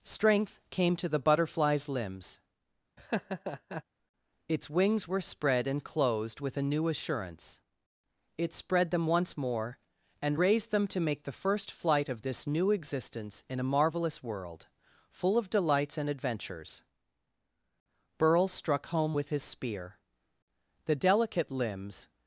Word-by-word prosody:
Strength 215 0 +2
came 175 -1 +3
to 175 0 -3
the 150 -1 +1
butterfly's 150 -1 +3
limbs. 100 -9 -6 2.1
Its 160 -2 -2
wings 195 +4 +3
were 190 +1 0
spread 135 -6 +1
and 140 +2 -1
closed 115 -5 0
with 140 -1 -4
a - - 0
new 150 +4 +1
assurance. 120 - -4 0.7
It 165 0 -2
spread 180 -1 +1
them 170 -2 +1
once 170 0 +1
more, 120 -2 -3 0.4
and 145 +3 +1
raised 205 +5 +4
them 205 -1 +3
to 185 - -2
make 150 -3 -1
the 140 - -6
first 195 +6 -1
flight 150 -3 +2
of 120 -5 -5
this 130 +2 -5
new 165 +7 +2
existence 130 - -3
in 130 - -4
a 130 +1 -1
marvelous 160 +3 +2
world, 95 -8 -8 0.4
full 190 +4 +1
of 225 -6 +1
delights 150 -7 +2
and 145 -1 -1
adventures 115 - -5 1.4
Burl 165 +4 +6
struck 150 -6 -1
home 155 -2 0
with 145 -1 -1
his 145 -2 -1
spear. 100 -8 -6 0.9
The 155 - +3
delicate 185 0 +3
limbs 100 -7 -5
150 Hz, 135 wpm, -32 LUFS, 130-175 Hz, 2.1 s, Burl